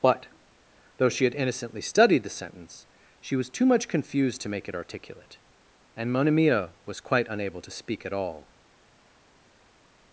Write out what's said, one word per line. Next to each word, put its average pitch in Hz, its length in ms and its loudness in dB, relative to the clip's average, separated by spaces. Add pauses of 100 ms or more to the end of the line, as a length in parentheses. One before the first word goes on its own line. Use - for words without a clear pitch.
But, - 260 4 (680)
though 127 120 2
she 127 160 2
had 123 100 2
innocently 120 460 -4
studied 196 420 4
the 104 60 -10
sentence, - 580 -14 (340)
she - 140 -6
was 127 140 -2
too - 160 -2
much 254 240 4
confused 139 540 0
to 107 60 -8
make 101 200 -6
it 90 60 -10
articulate; - 640 -14 (580)
and 117 160 -4
Monimia 143 580 2 (140)
was - 160 -10
quite 120 280 0
unable 101 320 -6
to 101 100 -18
speak - 340 -8
at 92 80 -8
all. 87 360 -6 (1600)